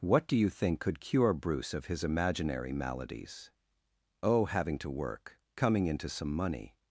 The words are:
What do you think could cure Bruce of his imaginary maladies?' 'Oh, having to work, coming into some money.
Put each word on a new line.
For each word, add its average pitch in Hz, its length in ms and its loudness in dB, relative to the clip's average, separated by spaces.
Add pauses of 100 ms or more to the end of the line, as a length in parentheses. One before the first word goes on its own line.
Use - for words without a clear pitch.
What 117 240 4
do - 100 0
you 107 140 4
think 87 300 0
could 87 200 -2
cure 123 320 2
Bruce 78 440 -2
of 73 100 -6
his 85 180 -4
imaginary 78 720 0
maladies?' 64 760 -8 (720)
'Oh, 113 220 4
having 80 340 0
to 73 100 -6
work, 67 500 -6 (160)
coming 110 300 4
into 76 240 0
some 73 240 -4
money. 76 420 -4 (160)